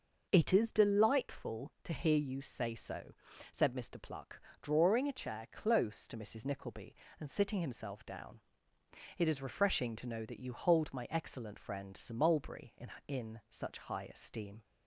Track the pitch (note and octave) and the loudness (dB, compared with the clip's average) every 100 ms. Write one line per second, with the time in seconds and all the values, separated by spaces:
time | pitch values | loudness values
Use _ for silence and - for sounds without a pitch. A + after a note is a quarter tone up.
0 | _ _ _ F3 - F#3+ A3+ - G#3 C#3+ | _ _ _ 4 8 6 6 4 6 6
1 | A3 - - - A2 A2+ C#3 _ - D#3 | 6 4 0 -8 -6 -6 -8 _ -8 0
2 | D#3+ D3+ C#3+ C3+ - - A#2+ A#2 - F2 | 4 4 2 -4 -4 -2 -4 -2 -6 -6
3 | - - - - - - C#3 B2+ A#2 A2+ | -8 -20 -20 -20 -16 0 0 2 -4 -6
4 | - E2+ C#2 - - - - D3+ F3 A3+ | -10 -10 -10 -18 -20 -14 0 4 6 4
5 | C#4+ - - A2 A2+ - G#3+ A3 A2 - | 0 -4 -6 -6 -10 -4 2 2 2 -4
6 | - A2+ G#2+ A#2 C3+ C#3 B2 G#2+ F#2+ - | -6 -8 -8 -6 -4 -4 -6 -10 -14 -18
7 | - - D3 - G3+ G#3 E3 A2+ G#2 G2+ | -20 -12 -4 0 2 0 -2 -2 -6 -8
8 | - F#2+ - A2+ _ _ _ _ _ - | -10 -10 -10 -16 _ _ _ _ _ -20
9 | - - D#3+ C#3 C3+ - G3+ - A#2+ A2 | -20 0 0 2 -4 0 2 2 -2 -4
10 | B2 A2+ A2 B2 B2+ B2 - E3 D#3 C3 | -6 -6 -6 -8 -8 0 6 6 6 -4
11 | A#2+ E3 - - A2+ - - G2 G2 G2 | -2 -2 -2 -6 -6 -10 -8 -6 -6 -6
12 | - A#2 D#3+ D#3 - F#2+ - _ A#2+ - | -4 2 4 4 0 -10 -12 _ -12 -12
13 | - C#3 A2+ A2 _ - - - - G2 | -6 -6 -6 -12 _ -6 -6 -8 -6 -6
14 | G2 - - A#2 G2+ G#2+ _ _ | -6 -8 -6 -4 -6 -10 _ _